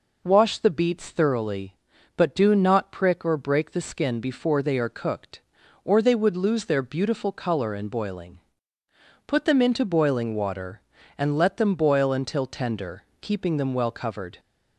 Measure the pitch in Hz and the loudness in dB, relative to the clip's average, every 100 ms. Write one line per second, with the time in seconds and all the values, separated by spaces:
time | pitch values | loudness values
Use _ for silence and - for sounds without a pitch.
0 | _ _ 180 196 220 - 208 151 170 170 | _ _ 2 4 4 2 0 2 -2 -2
1 | - - 151 123 107 98 95 _ _ _ | -8 0 0 0 -2 -6 -8 _ _ _
2 | _ - 165 - 202 208 185 190 - - | _ 0 0 4 4 6 4 4 0 0
3 | 185 175 165 156 139 143 156 180 - - | 0 2 -2 -2 0 0 0 -8 -8 -4
4 | 139 117 127 - 165 147 143 131 117 - | -2 -2 -6 -4 0 0 0 -2 -4 -4
5 | 165 113 _ - _ _ _ _ - 208 | -6 -6 _ -20 _ _ _ _ 0 2
6 | 226 233 214 180 196 226 - 143 127 151 | 4 4 2 0 -2 -2 0 -2 -2 -2
7 | 208 220 202 - 180 160 110 101 104 117 | -2 -2 -4 -6 -2 -2 -2 -4 -4 -4
8 | 104 90 87 87 _ _ _ _ _ _ | -6 -8 -14 -20 _ _ _ _ _ _
9 | _ _ - 294 - 277 247 240 214 170 | _ _ -4 -2 2 4 4 2 0 2
10 | 147 127 117 107 101 95 92 98 _ _ | 2 2 -2 -2 -4 -4 -10 -14 _ _
11 | - - 143 147 180 - 214 170 151 139 | -20 -4 -2 2 0 0 -2 2 2 2
12 | 135 131 131 147 131 - 123 107 92 92 | 0 -2 -2 -4 -6 -6 -4 -4 -8 -12
13 | _ _ - 202 180 151 135 127 120 - | _ _ -6 -4 -2 -2 -2 0 -2 -4
14 | 120 104 90 - _ _ _ | -8 -6 -12 -14 _ _ _